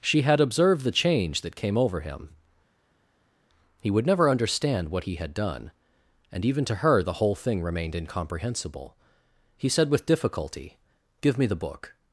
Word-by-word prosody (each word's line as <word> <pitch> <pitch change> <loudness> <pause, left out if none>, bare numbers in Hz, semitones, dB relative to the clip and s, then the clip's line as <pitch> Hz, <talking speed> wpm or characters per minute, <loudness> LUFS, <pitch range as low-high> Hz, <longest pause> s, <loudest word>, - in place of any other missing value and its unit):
She 155 -2 +3
had 150 +1 +5
observed 160 - +4
the 120 - 0
change 130 - +2
that - - -10
came 100 +2 -2
over 120 -10 +1
him. 75 +2 -13 1.4
He 105 - -2
would 110 +2 +1
never 175 -6 +5
understand 125 - 0
what 90 +1 -4
he 95 - -6
had 80 -4 -9
done; 95 -12 -5 0.6
and 90 - -6
even 140 +1 +1
to 115 -3 -3
her 155 +5 +4
the - - -4
whole 105 -2 +1
thing 110 -6 -3
remained 85 -1 -5
incomprehensible. 85 +7 -7 0.6
He 135 +2 -2
said 150 +2 +3
with 145 - +1
difficulty 160 -1 -2 0.4
"Give 145 -3 +2
me 135 - +3
the 105 -8 -2
book." - - -10
115 Hz, 170 wpm, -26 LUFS, 90-145 Hz, 1.4 s, had